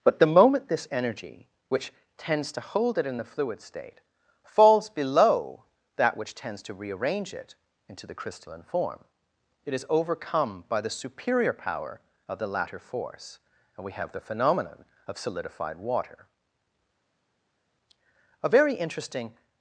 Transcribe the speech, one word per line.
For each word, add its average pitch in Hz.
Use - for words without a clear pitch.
But -
the 160
moment 208
this 160
energy, 113
which -
tends 151
to 123
hold 226
it 147
in 127
the 113
fluid 117
state, -
falls 214
below 135
that 120
which 107
tends 107
to 107
rearrange 104
it -
into -
the 82
crystalline 85
form, 143
it 135
is 131
overcome 156
by 107
the 107
superior 233
power 78
of 92
the 107
latter 95
force, -
and 95
we 95
have 87
the -
phenomenon 123
of 87
solidified 82
water. 113
A 156
very 277
interesting 143